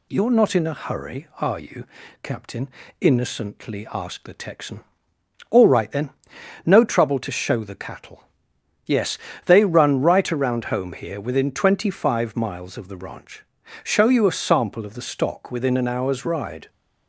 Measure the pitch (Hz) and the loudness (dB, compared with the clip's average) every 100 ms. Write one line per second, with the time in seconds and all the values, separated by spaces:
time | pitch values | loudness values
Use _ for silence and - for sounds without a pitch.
0 | _ - 226 226 214 180 160 156 - 107 | _ -2 2 2 4 2 -2 -6 -6 -6
1 | 73 127 - - 143 92 73 - - - | -6 -10 -12 -6 -4 -4 -8 -14 -16 -20
2 | - _ - 113 - 117 139 - - _ | -20 _ -10 -10 -8 -8 -8 -10 -20 _
3 | 180 123 123 - 101 - - 104 107 117 | 2 2 0 -6 -8 -10 -10 -10 -8 -8
4 | 90 - - 82 - - - 104 _ _ | -8 -12 -16 -14 -14 -14 -14 -14 _ _
5 | _ _ _ _ - 240 214 123 110 143 | _ _ _ _ 2 6 8 6 2 -4
6 | 151 _ _ - - - - 202 233 - | -6 _ _ -20 -20 -6 6 6 6 2
7 | 143 139 - - - 120 101 98 - 104 | 2 0 -4 -6 -2 -2 -2 -10 -12 -14
8 | - - _ _ _ _ _ _ - 135 | -18 -20 _ _ _ _ _ _ -2 0
9 | 98 - - - - 185 202 165 147 135 | 0 -8 -12 -10 6 6 8 4 4 4
10 | 147 190 185 151 131 120 - 110 92 85 | 4 2 2 -2 0 -2 -2 -4 -4 -10
11 | 87 101 110 131 135 135 190 196 208 - | -10 -8 -2 0 0 0 0 2 -2 -2
12 | 147 117 117 117 113 90 90 113 95 95 | -2 0 -2 -2 -4 -6 -10 -12 -12 -12
13 | 85 - - - _ _ - - - - | -12 -14 -18 -20 _ _ -20 -16 -2 2
14 | 226 254 202 - - 156 113 - 104 113 | 4 4 2 0 2 2 2 -6 -10 -10
15 | - - 147 - - 123 127 127 123 123 | -12 -4 -4 -4 -10 -4 0 0 0 -2
16 | 131 131 165 165 92 80 - _ _ _ | -4 -4 -4 -6 -6 -10 -16 _ _ _